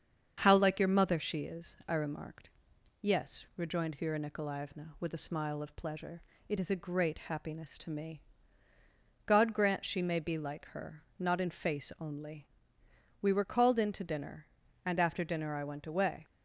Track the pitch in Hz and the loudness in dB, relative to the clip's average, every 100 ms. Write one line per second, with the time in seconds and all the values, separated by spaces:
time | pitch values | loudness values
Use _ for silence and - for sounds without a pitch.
0 | _ _ _ - 202 196 196 190 190 196 | _ _ _ 4 8 8 6 4 4 6
1 | 190 165 - 151 147 165 170 - - 160 | 4 2 -2 -6 -6 -10 -12 -16 -2 -2
2 | 147 151 - - - _ _ _ _ _ | -2 -6 -10 -14 -20 _ _ _ _ _
3 | 202 180 - - - - 165 175 160 143 | 0 0 0 -8 -10 -8 -4 -2 -4 -4
4 | 160 156 151 - 147 143 147 151 156 151 | -4 -2 -6 -6 -6 -6 -8 -12 -16 -8
5 | 170 160 - 160 151 147 147 - 160 156 | -6 -4 -4 -2 -2 -4 -6 -6 -8 -6
6 | 151 170 - _ - 196 175 185 - 180 | -10 -14 -18 _ -6 -4 0 -2 0 0
7 | 170 151 - 156 160 160 160 - - 151 | 0 -2 -6 -6 -6 -8 -10 -10 -6 -6
8 | 160 160 - _ _ _ _ _ _ _ | -6 -12 -18 _ _ _ _ _ _ _
9 | _ _ - 208 226 214 202 190 - 185 | _ _ 4 6 6 4 2 2 -2 -2
10 | 180 170 156 160 147 147 - - 160 156 | 0 0 0 -4 -4 -8 -10 -10 -10 -14
11 | _ - 180 175 180 - 175 147 - - | _ -4 0 0 0 -2 -2 -2 -4 -6
12 | 156 147 151 156 - _ _ _ _ _ | -8 -8 -8 -12 -18 _ _ _ _ _
13 | _ _ 202 196 196 247 247 233 208 196 | _ _ 2 2 2 4 6 6 0 -2
14 | 180 151 143 151 - _ _ _ 185 175 | -4 -4 -4 -12 -16 _ _ _ -2 2
15 | 170 - 165 165 156 147 143 147 160 165 | 2 0 -2 -2 -2 -4 -4 -6 -4 0
16 | 190 143 160 _ | 0 0 -18 _